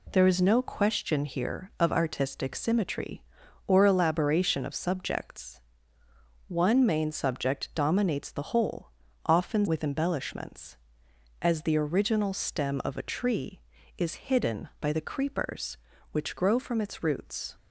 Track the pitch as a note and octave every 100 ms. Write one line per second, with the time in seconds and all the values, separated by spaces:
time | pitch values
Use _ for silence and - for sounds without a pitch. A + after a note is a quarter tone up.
0 | - F#3+ F#3 F3+ F#3 A#3 - - G#3 -
1 | - D3 D3 C3+ A#2+ - F#3 - E3 -
2 | E3 - - - E3 - - A#3 - -
3 | - - - - - - - F#3 G3+ F#3
4 | E3 D#3 D3 D#3+ F#3 - B2 - - F#3
5 | - - - - - - _ _ _ _
6 | - - - _ - E3+ F#3 B3+ A#3+ D#3
7 | D#3 - C3+ B2+ B2+ C#3+ - - D3 F#3+
8 | G3 C#3+ - - D3 A#3 G3+ - - _
9 | - _ - E3 - G#3+ G3 D#3+ D3 C#3
10 | E3+ E3+ - G1+ - - - - _ _
11 | _ _ - - E3+ D#3+ D#3+ D3+ D3 F3
12 | G#3 G#3+ G3+ F#3+ - - C#3 C#3 - C3
13 | - - B3 G3+ B2+ - _ - - -
14 | E3+ - - B3+ C3 G#2+ - - D3+ D#3
15 | - - C#4 - - - - - _ -
16 | - D3+ - - F#3+ A#3+ - A3+ G#3 -
17 | E3 C#3 - - - - _